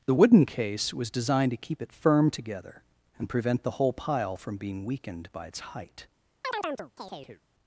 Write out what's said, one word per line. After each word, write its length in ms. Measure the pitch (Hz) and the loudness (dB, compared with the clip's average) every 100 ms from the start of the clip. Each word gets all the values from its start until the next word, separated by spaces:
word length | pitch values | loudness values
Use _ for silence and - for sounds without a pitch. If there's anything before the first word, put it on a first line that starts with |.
| - | 2
The 80 | |
wooden 320 | 131 233 226 131 | 6 10 10 8
case 480 | - 107 104 - | 0 -4 -4 -6
was 160 | 135 117 | -6 -6
designed 400 | 123 117 135 135 | -4 0 2 2
to 80 | 120 | -2
keep 240 | - 160 | -8 -8
it 100 | 120 | -8
firm 380 | - 160 151 151 | 0 4 6 4
together, 540 | - 110 98 - - _ _ _ _ | 0 -10 -10 -12 -20 _ _ _ _
and 100 | 110 | -4
prevent 360 | 123 117 123 | -2 0 -2
the 80 | 127 | -2
whole 200 | - 135 | -2 -2
pile 460 | - - 139 98 95 | -2 -4 -4 -4 -6
from 180 | - 101 | -10 -8
being 300 | 101 98 101 | -8 -8 -8
weakened 420 | 139 - 85 85 | -10 -10 -12 -12
by 120 | 87 82 | -14 -14
its 140 | - | -14
height. 460 | - 120 - - - _ _ _ 508 453 359 277 151 - 196 170 135 95 _ _ | -14 -14 -16 -20 -20 _ _ _ -10 -8 -8 -10 -12 -16 -16 -14 -16 -20 _ _